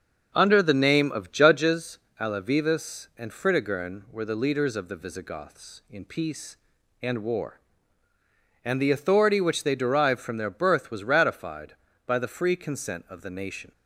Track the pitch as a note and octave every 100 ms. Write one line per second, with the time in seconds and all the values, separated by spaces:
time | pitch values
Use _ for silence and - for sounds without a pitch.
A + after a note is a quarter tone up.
0 | _ _ _ - G3 G#3 E3 C3+ C3+ D3
1 | C#3+ A2 F#2 - D3+ D3 D#3+ E3 - -
2 | _ - A2 G2+ F#2+ D3 D#3 D#3+ - -
3 | - - A#2 - F#3+ E3+ G2+ F#2+ F2+ G2
4 | G2+ A2 A2 A2 C3+ C#3+ C#3+ A2 F2+ F2+
5 | F2+ F2+ E2+ D#2+ D2+ - - - _ G#2
6 | F2+ - D#3+ C#3 - - _ _ _ _
7 | B2 A#2+ G#2+ A2 C#2+ - _ _ _ _
8 | _ _ _ _ _ _ A#2+ C3 C#3 C#3
9 | - G3+ G#3+ G3+ F3 - D3 C3+ B2 C#3+
10 | C#3+ B2 - A2+ G#2+ F#2 F#3 D#3+ - A2
11 | G#2 D3+ D3 - F2+ D2+ D2+ _ _ _
12 | - B2 A#2+ - F3+ F3+ - C3+ - F2
13 | - F2+ F#2+ F#2 G2 - - _